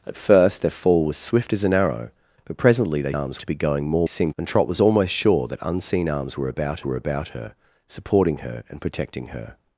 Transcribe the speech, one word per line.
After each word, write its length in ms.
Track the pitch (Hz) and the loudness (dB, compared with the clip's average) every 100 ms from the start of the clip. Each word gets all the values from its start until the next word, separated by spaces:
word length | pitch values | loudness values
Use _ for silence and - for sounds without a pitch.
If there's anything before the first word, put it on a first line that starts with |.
At 120 | - - | -14 -8
first 440 | - 98 90 - | 6 8 6 2
their 100 | 82 | -4
fall 340 | - 92 85 | 0 4 4
was 120 | 78 73 | 2 -4
swift 360 | - 117 - | 0 -2 0
as 100 | 104 | -2
an 100 | 98 | 2
arrow, 360 | 95 92 57 58 _ _ _ | 2 2 -2 -10 _ _ _
but 120 | - - | -14 2
presently 440 | 127 120 98 76 | 4 4 0 -2
they 120 | 69 | -2
arms 260 | 73 67 67 | -4 -6 -8
to 60 | - | -8
be 80 | |
going 340 | 76 76 73 73 | -2 0 0 0
more 200 | 82 85 | 0 0
seemed 300 | - 82 - | 0 -2 -2
and 60 | 85 | 0
Trot 200 | 110 - | 0 0
was 140 | 87 | 4
almost 320 | 107 107 92 | 4 4 0
sure 340 | - 110 85 60 | 2 2 2 0
that 100 | 60 | -8
unseen 480 | 80 90 - 92 82 | -4 -4 -2 -2 0
arms 260 | 73 67 | -2 -4
were 140 | - 65 | -6 -6
about 320 | 64 73 76 | -4 -6 -6
were 140 | 67 64 | -6 -6
about 320 | 73 71 80 | -4 -6 -6
her, 240 | 60 55 _ _ _ _ | -12 -14 _ _ _ _
supporting 500 | - - 101 85 71 | -14 0 2 4 0
her 260 | 60 58 - | -8 -12 -14
and 100 | 76 | -10
protecting 480 | 82 - 69 - 62 | -8 -6 -8 -10 -12
her. 300 | 62 55 - _ | -12 -14 -20 _